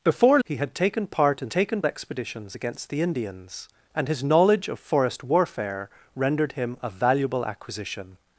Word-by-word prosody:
Before 260 +4 +6
he 150 - -6
had 145 -1 -4
taken 200 +4 0
part 145 -5 +2
in 130 - -6
taken 200 - 0
expeditions 115 -8 -5
against 120 -1 -7
the 145 +2 -2
Indians, 100 - -5 0.3
and - - 0
his 155 -4 -2
knowledge 185 +8 +5
of - - -5
forest 135 -6 0
warfare 105 - 0 0.2
rendered 140 +2 0
him 125 -2 -4
a 120 - -5
valuable 125 +4 +1
acquisition. 100 -3 -8
135 Hz, 155 wpm, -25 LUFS, 115-165 Hz, 0.3 s, Before